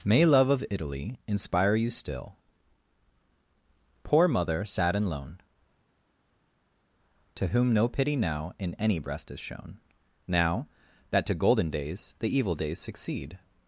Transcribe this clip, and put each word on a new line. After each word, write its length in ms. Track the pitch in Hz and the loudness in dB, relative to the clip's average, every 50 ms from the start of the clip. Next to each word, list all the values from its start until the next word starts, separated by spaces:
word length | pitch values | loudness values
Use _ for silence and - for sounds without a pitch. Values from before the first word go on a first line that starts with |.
| - | 2
May 220 | 101 107 131 170 | 4 4 6 6
love 240 | 165 143 135 131 131 | 6 6 6 6 4
of 160 | 139 127 - - | 2 0 0 -4
Italy 480 | 101 - 80 71 69 69 71 104 127 - _ | -4 -4 -2 -4 -4 -4 -6 -6 -8 -10 _
inspire 480 | - 104 98 - - - 87 95 101 107 | -2 0 0 0 0 2 2 4 4 4
you 160 | 113 113 117 | 2 0 0
still, 440 | - - - - 71 64 - - - _ _ _ _ _ _ _ _ _ _ _ _ _ _ _ _ _ _ _ _ _ _ _ _ _ _ _ _ _ _ _ _ _ _ | -2 -4 -4 -4 -6 -6 -8 -12 -18 _ _ _ _ _ _ _ _ _ _ _ _ _ _ _ _ _ _ _ _ _ _ _ _ _ _ _ _ _ _ _ _ _ _
Poor 240 | - 147 156 180 | 2 4 4 4
mother, 380 | 175 131 92 87 85 80 82 104 | 4 2 0 0 0 -2 -2 -2
sad 300 | - - - 87 87 87 | -4 -2 0 0 2 2
and 120 | 104 104 | 0 0
lone, 320 | 92 78 71 69 76 82 - _ _ _ _ _ _ _ _ _ _ _ _ _ _ _ _ _ _ _ _ _ _ _ _ _ _ _ _ _ _ _ _ _ _ _ _ _ _ _ | -2 -2 -4 -6 -10 -14 -16 _ _ _ _ _ _ _ _ _ _ _ _ _ _ _ _ _ _ _ _ _ _ _ _ _ _ _ _ _ _ _ _ _ _ _ _ _ _ _
To 140 | - 98 85 | -4 -2 0
whom 220 | 92 120 123 127 | 2 2 2 4
no 160 | 117 104 110 | 2 2 2
pity 300 | 123 120 - 135 147 147 | 0 0 -2 -2 0 0
now 360 | 139 101 82 78 76 78 87 - - | 0 0 0 -2 -2 -4 -6 -6 -6
In 160 | 95 87 80 - | -6 -6 -4 -2
any 200 | 104 110 98 80 | 0 0 0 0
breast 320 | 71 71 71 71 - - | -2 -6 -8 -8 -8 -10
is 80 | 71 69 | -12 -12
shown, 380 | - - - - - - 95 - _ _ _ _ _ _ _ _ _ | -10 -12 -12 -12 -12 -14 -16 -16 _ _ _ _ _ _ _ _ _
Now, 420 | - 90 87 85 82 85 104 147 _ _ _ _ _ _ _ _ _ | 0 2 2 4 4 2 -2 -4 _ _ _ _ _ _ _ _ _
that 160 | - 101 87 | 0 0 2
to 80 | - 95 | 0 -2
golden 340 | 80 95 104 123 110 87 80 | 2 4 4 4 4 2 0
days 460 | 73 76 71 76 87 104 - - _ _ | -2 -4 -4 -4 -6 -8 -10 -14 _ _
the 140 | - 107 127 | -4 0 0
evil 200 | 139 120 101 82 | 0 0 0 0
days 240 | 76 78 76 85 - | -2 -2 -2 -2 -4
succeed. 600 | - - 104 - - - 156 95 71 76 92 - _ _ _ _ _ | -4 -4 -4 -4 -4 -2 -4 -6 -6 -10 -12 -16 _ _ _ _ _